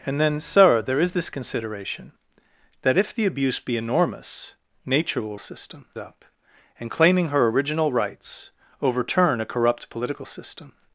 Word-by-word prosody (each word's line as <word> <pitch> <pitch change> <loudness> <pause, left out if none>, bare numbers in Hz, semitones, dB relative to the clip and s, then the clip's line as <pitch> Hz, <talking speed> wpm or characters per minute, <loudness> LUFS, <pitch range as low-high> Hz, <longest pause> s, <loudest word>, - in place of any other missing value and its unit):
And 140 +1 -3
then, 150 -1 +2
Sir, 165 - +6
there 130 +5 -1
is 175 +2 +3
this 175 -2 +2
consideration, 110 -6 -5 0.7
that 130 - +2
if 205 +2 +2
the 225 -3 -1
abuse 135 -9 0
be 120 - -3
enormous, 115 +1 -2 0.3
Nature 140 +5 0
will 105 -1 -8
system - - -8
up, - - -13 0.6
and 115 -1 -8
claiming 175 +3 +4
her 145 -4 +3
original 145 +6 0
rights, 125 - -4 0.3
overturn 130 +3 +2
a 110 - -3
corrupt 120 +1 -1
political 125 +5 -6
system.' - - -8
135 Hz, 150 wpm, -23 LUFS, 120-160 Hz, 0.7 s, Sir